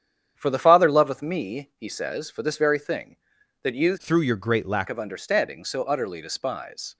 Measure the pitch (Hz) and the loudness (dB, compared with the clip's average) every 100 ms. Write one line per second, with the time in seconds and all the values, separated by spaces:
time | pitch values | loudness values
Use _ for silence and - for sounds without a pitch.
0 | _ _ _ _ 147 131 165 175 165 147 | _ _ _ _ -4 4 8 8 8 6
1 | 139 131 147 180 95 120 139 _ 107 - | 4 0 -6 -6 -6 -8 -12 _ -12 -8
2 | 69 80 - - 131 147 151 147 147 135 | -6 -6 -8 -6 -6 0 0 0 -4 -8
3 | - _ _ _ _ _ 143 123 165 196 | -8 _ _ _ _ _ -6 0 0 0
4 | - 170 139 107 101 113 92 101 92 113 | 0 0 2 -2 0 0 0 -4 -4 -6
5 | 107 92 - 196 135 69 92 131 127 143 | -8 -10 -2 0 0 -8 -8 -6 -4 -2
6 | 107 85 78 - 135 95 - - - | -4 -8 -10 -8 -6 -6 -12 -14 -16